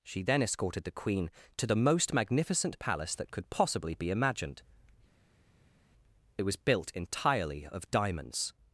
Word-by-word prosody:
She 95 - -6
then 135 +7 +4
escorted 95 -6 -1
the - - -7
Queen 95 -5 -2 0.3
to 125 - 0
the 110 - +4
most 145 +10 +5
magnificent 160 +7 +2
palace - - -2
that - - -8
could - - -8
possibly 80 0 +1
be 85 +1 -4
imagined, 95 - 0 1.7
it 100 - 0
was 100 0 0
built - - +2
entirely 90 - 0
of 75 - -10
diamonds. 85 -12 0
100 Hz, 145 wpm, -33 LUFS, 85-130 Hz, 1.7 s, most